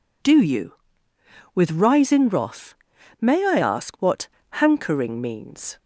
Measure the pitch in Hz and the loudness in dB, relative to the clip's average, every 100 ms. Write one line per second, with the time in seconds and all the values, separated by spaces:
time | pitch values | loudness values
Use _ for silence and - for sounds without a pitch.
0 | _ _ 277 302 170 117 85 _ _ _ | _ _ 2 4 4 0 -6 _ _ _
1 | _ _ _ - _ - 170 160 220 294 | _ _ _ -20 _ -2 0 2 2 4
2 | 269 285 254 175 113 - - _ _ _ | 2 2 2 0 -4 -10 -20 _ _ _
3 | - _ 226 330 392 294 120 110 - - | -20 _ 0 0 0 0 0 -2 -8 -4
4 | 185 - - _ _ - - 294 - 143 | -2 -2 -10 _ _ 0 0 0 -2 -4
5 | 120 117 123 110 127 - - - | -4 -4 -8 -8 -14 -16 -18 -16